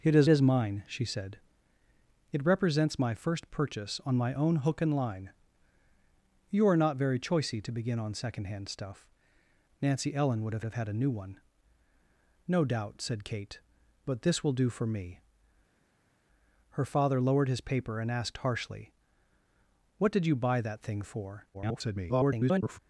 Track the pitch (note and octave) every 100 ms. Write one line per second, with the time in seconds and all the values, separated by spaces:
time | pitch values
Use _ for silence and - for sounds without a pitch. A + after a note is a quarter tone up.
0 | D#3+ D3+ C#3+ D3+ C3+ C3 G#2+ G2+ - -
1 | A#2 - F#2+ G#2 _ _ _ _ _ _
2 | _ _ _ D3 C#3+ F#3+ F#3 D3 D#3 -
3 | B2 A2 E3 E3 - - C#3+ A2 G2+ -
4 | C3+ B2+ A#2+ C3 D#3 E3 C3+ D#3 D#3+ C#3+
5 | B2 F#2+ F#2+ _ _ _ _ _ _ _
6 | _ _ _ _ _ G3+ G#3+ E3+ D#3 C3
7 | C3+ B2+ - E3+ C#3 A2 A2+ A#2 A#2 A#2
8 | G#2+ G#2 A#2+ - G2 G2+ G2 - G2 G2
9 | - _ _ _ _ _ _ _ C#3 C3+
10 | D3 C#3+ C#3+ A2+ A2 A2 A2+ A#2+ G#2+ G#2
11 | C#3 A2 F#2+ F#2+ _ _ _ _ _ _
12 | _ _ _ _ - F3+ C3+ A#2 G#2 -
13 | - A2+ - G#2+ G2+ - _ _ _ _
14 | - B2+ F3 E3 D#3 B2+ B2+ - A#2 G#2+
15 | F2+ E2+ _ _ _ _ _ _ _ _
16 | _ _ _ _ _ _ _ - C3 D3
17 | C#3 C3 B2+ C#3 C3+ B2 - C3 A#2+ A2
18 | A2+ A#2+ A2 - C3 A#2 - G#2 G#2+ _
19 | _ _ _ _ _ _ _ _ _ _
20 | G#3 G#3 E3 C3+ B2 B2 A2 G#2+ - G#2
21 | G2 A2+ G2 G#2 _ G2 G#2+ A#2 A#2+ G2
22 | F2 B2+ C#3 A#2 B2+ F#3+ F3 -